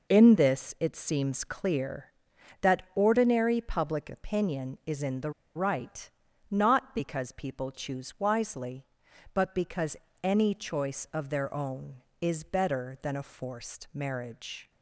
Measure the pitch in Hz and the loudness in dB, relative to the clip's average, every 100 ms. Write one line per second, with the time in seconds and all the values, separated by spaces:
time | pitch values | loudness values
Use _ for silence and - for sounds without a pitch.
0 | _ 196 233 202 139 135 - - 160 - | _ 10 10 10 6 2 -6 -4 -4 -4
1 | - 147 139 127 - - 196 147 135 - | -4 -2 -2 -4 -10 -6 -2 -2 -4 -10
2 | - _ _ _ - - 190 185 - - | -16 _ _ _ -20 0 2 2 0 2
3 | 208 233 240 233 226 233 226 180 151 151 | 4 6 4 4 2 0 -2 -4 -2 -4
4 | - - - 208 202 135 131 - - 143 | -6 -14 -4 -2 0 -2 -6 -10 -8 -4
5 | 143 131 151 - _ 156 190 151 113 - | -4 -4 -6 -8 _ -6 -4 -4 -8 -16
6 | - _ _ _ _ 202 208 262 - - | -20 _ _ _ _ 2 4 2 0 -8
7 | 139 139 127 - 135 - 135 - - 131 | -6 -6 -8 -8 -10 -6 -8 -8 -8 -8
8 | 127 - 202 220 220 - 123 131 _ _ | -10 -4 -2 0 -2 -8 -10 -12 _ _
9 | _ - - - 190 185 175 - 156 - | _ -20 -6 -2 0 -2 -4 -2 -4 -4
10 | _ _ 185 208 214 202 - 151 139 131 | _ _ 0 2 2 0 -4 -4 -4 -6
11 | - 151 139 143 139 147 139 131 143 131 | -8 -8 -4 -4 -4 -4 -6 -8 -12 -16
12 | _ _ 170 160 151 190 190 131 127 135 | _ _ -2 -2 -4 -2 0 -2 -6 -8
13 | 151 139 - - 127 120 - - - 143 | -6 -6 -8 -10 -10 -10 -14 -16 -14 -8
14 | 139 131 120 113 - - - _ | -6 -6 -8 -12 -14 -14 -18 _